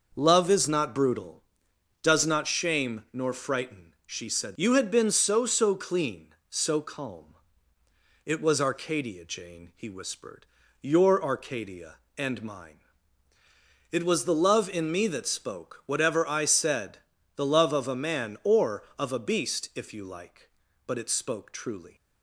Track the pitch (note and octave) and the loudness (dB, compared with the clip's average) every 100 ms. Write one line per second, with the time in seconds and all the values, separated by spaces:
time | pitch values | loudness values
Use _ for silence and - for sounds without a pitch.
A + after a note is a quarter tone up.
0 | _ - D3+ F3 F3 G3 C#3 D3+ D3 A2+ | _ 2 6 6 6 2 4 0 0 2
1 | C3+ A2+ F2 - _ _ _ _ _ _ | 2 2 -6 -20 _ _ _ _ _ _
2 | D#3+ D#3 D3+ D#3 D3 - F3 D3+ C3 A2 | 2 4 4 0 0 -4 0 0 -2 -6
3 | - B2+ B2+ B2 - C3 B2+ G2 E2 _ | -10 -6 -4 -6 -2 -2 -4 -12 -20 _
4 | - - A2+ - A2 F#2+ G3+ C4 G#3+ A3+ | -14 -10 -4 -4 -6 -2 4 4 4 2
5 | A3 - - A3 B3 - G#3+ F#3+ - F3+ | 2 2 2 2 2 2 2 0 -2 -2
6 | C#3 E2+ D#2 _ _ - - D#3 D3+ - | -2 -6 -18 _ _ -4 -2 -2 -4 -12
7 | C3 E2+ D#2 _ _ _ _ _ _ _ | -12 -12 -20 _ _ _ _ _ _ _
8 | _ _ - D#3 D#3 C#3 C3+ B2+ - D#3 | _ _ -6 0 2 4 2 -2 -4 -4
9 | B2 F2+ E2 - F2 E2+ F2 _ A2+ F#2+ | -4 -10 -12 -12 -12 -18 -20 _ -12 -10
10 | F2+ - A1 - _ _ _ _ C3 D#3+ | -12 -12 -14 -20 _ _ _ _ 2 6
11 | F#3+ F#3+ D#3 B2+ - B2+ G2+ F2+ D#2+ - | 6 6 2 -4 -4 -8 -8 -12 -16 -20
12 | _ - C3+ A#2 G#2+ G2 E2 D#2 _ _ | _ -8 -6 -6 -10 -14 -18 -20 _ _
13 | _ _ _ _ _ _ _ _ _ E3+ | _ _ _ _ _ _ _ _ _ -2
14 | E3+ E3 C3 D#3 F#3 A3 F#3 F3+ D#3+ F3 | 0 0 2 2 4 4 2 -2 -2 0
15 | A3 C#3 - - B2 F#2 D#2+ - - D3 | 0 -2 -4 -6 -6 -10 -14 -18 -4 2
16 | D#3+ D#3+ C#3+ D3+ D3 - D#3 C3 F#2+ - | 2 2 0 -2 2 2 2 -2 -6 -16
17 | _ _ _ - C#3+ D#3 D#3+ D3 B2+ B2+ | _ _ _ -4 4 6 6 2 -2 -4
18 | D#3 D3+ A2+ G#2 G3 A3 C3+ G2+ - - | -4 -4 -4 -4 2 4 4 -2 -12 -8
19 | C#3 C3 A2 G#3+ A#2+ - - - A#2 G#2+ | -4 -4 -2 -2 -2 -6 -8 -12 -12 -12
20 | F#2+ F2 F2 _ _ _ _ _ - B2 | -12 -12 -16 _ _ _ _ _ -8 -6
21 | A2 - - A2 - - B2+ G2+ E2+ _ | -2 -4 -2 -8 -8 -10 -8 -8 -12 _
22 | _ _ | _ _